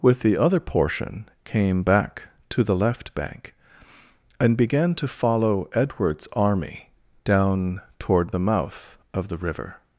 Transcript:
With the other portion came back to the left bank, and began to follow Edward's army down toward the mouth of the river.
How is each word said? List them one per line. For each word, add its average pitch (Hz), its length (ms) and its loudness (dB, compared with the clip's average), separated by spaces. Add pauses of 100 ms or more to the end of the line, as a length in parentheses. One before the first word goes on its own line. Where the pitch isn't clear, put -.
With 123 200 4
the 107 140 2
other 165 240 2
portion - 680 -4 (140)
came 95 400 0
back - 460 0 (200)
to - 140 0
the 101 120 2
left 107 380 -2
bank, - 400 -8 (840)
and 117 180 2
began 143 380 2
to 147 120 -6
follow 110 680 0
Edward's 107 600 -2
army 98 560 -2 (340)
down 95 580 0 (180)
toward 87 340 2
the 90 80 -2
mouth 95 580 -4 (160)
of 95 140 -4
the 85 100 -6
river. 82 420 -8 (180)